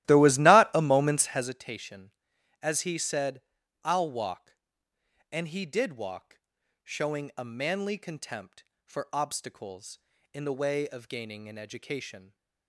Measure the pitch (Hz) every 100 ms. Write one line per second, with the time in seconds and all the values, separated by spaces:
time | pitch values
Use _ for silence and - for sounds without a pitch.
0 | - 147 147 131 151 208 208 160 151 135
1 | 147 147 - 139 123 131 - 110 - 101
2 | 95 _ _ _ _ _ 151 151 180 165
3 | - 147 139 131 _ _ _ _ 151 180
4 | 165 120 101 87 _ _ _ _ _ _
5 | _ _ _ 156 165 185 170 185 254 123
6 | 98 92 _ _ _ _ _ _ - -
7 | 151 147 143 - 120 117 147 196 202 202
8 | - 151 - 113 95 - _ _ _ 143
9 | - 143 147 - 123 - 104 92 - -
10 | _ _ _ 139 143 131 143 143 147 127
11 | 117 120 110 107 107 107 107 123 - 139
12 | - 104 95 _ _ _